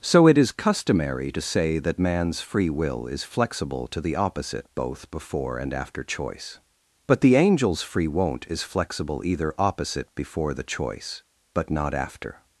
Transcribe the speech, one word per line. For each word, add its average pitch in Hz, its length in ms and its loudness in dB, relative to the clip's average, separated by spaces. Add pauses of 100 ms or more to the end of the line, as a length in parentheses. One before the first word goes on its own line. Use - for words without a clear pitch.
So 170 220 8
it 156 120 10
is 139 140 6
customary 71 800 0
to 80 100 -4
say 80 360 0
that 82 220 -2
man's 87 420 0
free 92 300 0
will 69 340 -2
is 65 180 -8
flexible 67 680 -4
to - 120 -6
the 78 140 -2
opposite 80 580 -4
both 65 380 -6
before 65 480 -6
and 67 140 -6
after 67 300 -8
choice; - 560 -10 (460)
but 131 160 4
the 127 160 8
angel's 139 460 2
free 85 240 -2
won't 78 420 -2
is 82 140 -6
flexible 76 600 -4
either 80 360 -2
opposite 76 560 -2
before 73 400 -4
the 64 80 -8
choice, - 580 -8 (320)
but - 160 -2
not 73 240 -2
after. - 480 -8 (180)